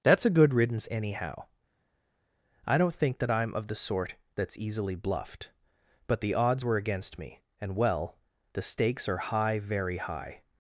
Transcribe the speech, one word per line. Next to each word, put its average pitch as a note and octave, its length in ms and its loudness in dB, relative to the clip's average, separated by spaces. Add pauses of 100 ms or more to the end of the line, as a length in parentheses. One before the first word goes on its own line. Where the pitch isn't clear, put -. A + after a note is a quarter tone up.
"That's D#3 220 6
a A#3 60 6
good D#3 220 8
riddance, A#2 360 2
anyhow. G#2 560 -6 (1200)
I C#3 140 2
don't F3 160 2
think C3 240 0
that A#2 120 -2
I'm A2+ 240 0
of G#2+ 120 -4
the G#2+ 80 -6
sort F#2 400 -4 (220)
that's G2 200 -2
easily G#2 380 -4
bluffed, - 560 -6 (560)
but A2+ 140 -2
the G#2+ 140 -2
odds B2 300 0
were A#2 140 0
against G2 400 -4
me, D2 240 -12 (200)
and F#2+ 160 -4
well F2+ 420 0 (340)
the F#2 100 -4
stakes - 440 -2
are F#2 120 -2
high A2 400 0
very G2 380 -2
high!" - 460 -8 (180)